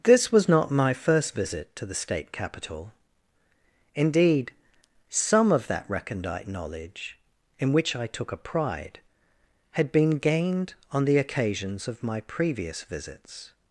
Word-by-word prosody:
This 245 +1 +7
was 210 -4 +6
not 155 -3 +5
my 135 -2 +3
first 160 +2 +1
visit 100 -5 -6
to - - -9
the - - -10
state - - -4
capital. 80 +7 -9 1.0
Indeed, 155 -2 +3 0.6
some 215 -1 +4
of 145 -9 +2
that - - -4
recondite 90 +1 -6
knowledge, 85 -1 -10 0.4
in 135 +1 0
which 160 -3 +2
I 120 -1 -5
took 110 - -8
a - - -6
pride, - - -5 0.7
had 155 -5 0
been 155 -1 +4
gained 175 +5 0 0.2
on 140 0 +1
the 145 0 +5
occasions 105 -8 -2
of 120 -1 -8
my 110 -2 -4
previous 110 - -4
visits. - - -13
140 Hz, 140 wpm, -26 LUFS, 105-160 Hz, 1.0 s, This